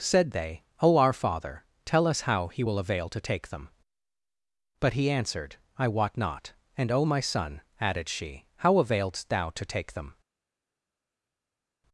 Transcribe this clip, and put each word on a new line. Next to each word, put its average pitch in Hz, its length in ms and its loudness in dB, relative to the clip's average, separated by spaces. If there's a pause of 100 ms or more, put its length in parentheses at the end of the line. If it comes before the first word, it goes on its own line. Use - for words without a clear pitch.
Said 175 300 4
they, 80 320 -6 (180)
'O 165 160 8
our 131 160 6
father, 82 500 -4 (220)
tell 165 220 4
us 156 140 0
how 95 260 0
he 127 160 -4
will 107 180 0
avail 90 300 -2
to - 100 -8
take - 300 -4
them.' 71 200 -12 (1080)
But 135 140 2
he 139 180 0
answered, 101 460 -4 (200)
'I 127 120 0
wot 107 280 0
not.' 82 360 -4 (240)
And 120 160 -2
O 139 120 2
my 147 140 0
son," 78 440 -4 (180)
added 87 260 -2
she, - 380 -10 (140)
"how 180 160 4
availedst 110 520 0
thou 87 240 -2
to - 140 -8
take - 300 -6
them?" 73 200 -10 (1800)